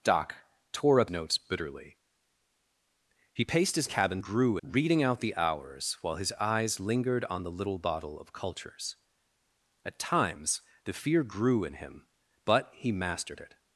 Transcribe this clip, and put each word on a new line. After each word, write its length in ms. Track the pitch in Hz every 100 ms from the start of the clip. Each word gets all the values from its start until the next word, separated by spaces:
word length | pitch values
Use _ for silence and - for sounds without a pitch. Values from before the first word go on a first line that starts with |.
Doc 320 | 117 87 76 - _ _ _
tore 280 | - 147 131
up 120 | 107
notes 260 | 87 80 -
bitterly. 600 | _ 92 78 69 71 _ _ _ _ _ _ _ _ _ _ _ _ _ _
He 120 | -
paced 300 | 117 165 190
his 140 | - 139
cabin 340 | - 95 95
grew, 400 | 98 110 127 95
reading 400 | - 127 160 165
out 200 | 135 123
the 140 | 113 87
hours 640 | 82 78 67 69 - -
while 140 | 87 80
his 160 | 95
eyes 460 | - 107 110 110 -
lingered 440 | 98 123 123 123 -
on 160 | 90
the 100 | 90
little 280 | 87 98 95
bottle 400 | 87 80 76 76
of 120 | 73
cultures. 640 | - 95 - - - - - _ _ _ _ _ _ _ _
At 140 | 95 -
times 640 | - 170 98 73 78 - _ _
the 100 | -
fear 300 | - 147 165
grew 400 | 123 98 120 120
in 100 | 80
him, 320 | 71 67 73 _ _ _ _ -
but 240 | 117 -
he 180 | - 123
mastered 480 | 98 90 85 - -
it. 160 | - - _